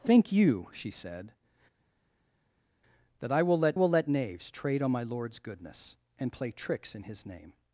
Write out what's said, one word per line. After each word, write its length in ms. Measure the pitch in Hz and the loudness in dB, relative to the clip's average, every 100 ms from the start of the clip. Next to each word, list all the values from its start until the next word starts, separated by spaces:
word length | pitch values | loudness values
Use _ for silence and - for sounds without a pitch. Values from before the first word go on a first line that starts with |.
"'Think 280 | - 240 - | 8 6 6
you,' 380 | 196 190 101 87 | 4 4 4 -4
she 180 | - 110 | -12 -10
said, 440 | - 90 87 101 _ _ _ _ _ _ _ _ _ _ _ _ _ _ _ _ _ _ _ | -10 -10 -12 -14 _ _ _ _ _ _ _ _ _ _ _ _ _ _ _ _ _ _ _
'that 120 | 120 | 0
I 100 | 143 | 2
will 160 | 175 170 | 4 4
let 220 | 156 | 2
will 160 | 175 185 | 4 4
let 200 | 165 151 | 2 2
knaves 420 | 139 117 87 - | -2 -2 -8 -14
trade 300 | - 143 139 | -8 -4 0
on 100 | 135 | 0
my 120 | 123 | -2
lord's 360 | 117 120 117 110 | -4 -6 -8 -10
goodness, 580 | - 92 82 - - - _ _ | -14 -14 -16 -16 -20 -20 _ _
and 140 | 127 | -8
play 180 | - 123 | -6 -8
tricks 440 | - - 139 - | -8 -6 -6 -6
in 80 | 107 | -14
his 240 | 101 104 101 | -14 -14 -14
name? 280 | 87 - _ _ | -16 -18 _ _